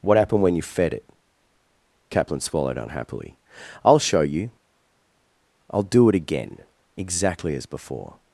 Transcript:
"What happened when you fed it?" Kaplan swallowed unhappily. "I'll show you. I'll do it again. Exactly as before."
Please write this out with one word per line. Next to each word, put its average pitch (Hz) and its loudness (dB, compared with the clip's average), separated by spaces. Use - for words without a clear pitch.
"What 104 4
happened 107 2
when 90 2
you 82 -2
fed - -4
it?" - -14
Kaplan 73 -2
swallowed 65 -4
unhappily. 57 -12
"I'll 147 8
show 92 2
you. 78 -2
I'll 101 -2
do 120 6
it 101 4
again. 76 -4
Exactly 90 -4
as 64 -8
before." 50 -14